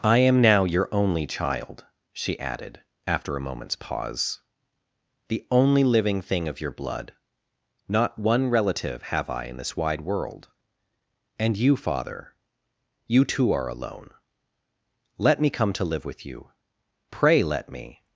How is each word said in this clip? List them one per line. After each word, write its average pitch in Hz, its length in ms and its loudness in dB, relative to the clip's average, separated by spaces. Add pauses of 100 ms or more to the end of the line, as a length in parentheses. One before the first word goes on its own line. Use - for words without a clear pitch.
"I 113 140 4
am 127 240 4
now 107 220 6
your 90 280 2
only 92 360 2
child," - 580 -6 (260)
she - 280 -6
added, - 400 -8 (260)
after 78 320 -2
a 69 40 -4
moment's 62 340 -6
pause; - 680 -8 (840)
"the - 240 -4
only 139 320 6
living 107 400 2
thing 87 240 0
of 73 120 -6
your 73 120 -4
blood, 62 420 -8 (760)
not 107 300 0
one 117 320 2
relative 101 540 0
have - 260 -4
I 62 160 -4
in 62 120 -10
this - 200 -8
wide 78 240 -2
world; 73 480 -6 (880)
and 113 180 2
you, 127 200 4
father, 62 580 -6 (720)
you 123 200 4
too 120 260 0
are 67 160 0
alone. 62 420 -10 (1080)
Let 127 200 4
me 151 120 2
come 107 220 0
to 98 120 -2
live 80 180 -2
with 69 220 -10
you. 64 240 -12 (640)
Pray 147 320 4
let 147 260 -2
me! 117 320 -14 (140)